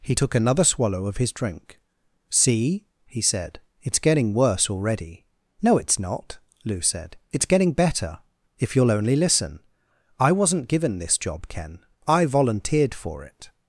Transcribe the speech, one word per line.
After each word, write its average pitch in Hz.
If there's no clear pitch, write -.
He -
took -
another 127
swallow 98
of 101
his 123
drink. -
"See?" 131
he 113
said. -
"It's -
getting 143
worse 113
already." 95
"No, 220
it's -
not," 95
Lou 101
said. -
"It's 139
getting 185
better, 147
if -
you'll 123
only 107
listen. 107
I 139
wasn't 185
given 151
this 85
job, 82
Ken. 82
I 165
volunteered 135
for 73
it." -